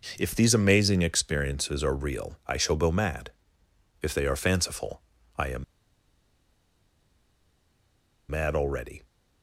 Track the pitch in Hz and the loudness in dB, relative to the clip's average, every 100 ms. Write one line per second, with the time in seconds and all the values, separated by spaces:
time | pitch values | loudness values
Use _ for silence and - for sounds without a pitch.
0 | - - - - 117 117 98 101 101 95 | -14 -6 -4 2 4 6 6 6 6 4
1 | 85 - - 73 69 69 - 71 71 69 | 2 0 -2 -2 -2 -4 -4 0 0 0
2 | 73 58 50 - - 67 - 78 82 87 | -4 -4 -8 -12 -6 -2 0 2 2 2
3 | 104 - - _ _ _ _ _ _ _ | 0 -4 -12 _ _ _ _ _ _ _
4 | 73 - 69 67 90 92 - - - - | -4 0 0 0 0 0 0 -6 -10 -12
5 | _ _ _ - 69 64 67 _ _ _ | _ _ _ -8 -6 -6 -10 _ _ _
6 | _ _ _ _ _ _ _ _ _ _ | _ _ _ _ _ _ _ _ _ _
7 | _ _ _ _ _ _ _ _ _ _ | _ _ _ _ _ _ _ _ _ _
8 | _ _ - 76 78 76 71 65 58 - | _ _ -6 -2 0 0 0 -4 -8 -16
9 | _ _ _ _ | _ _ _ _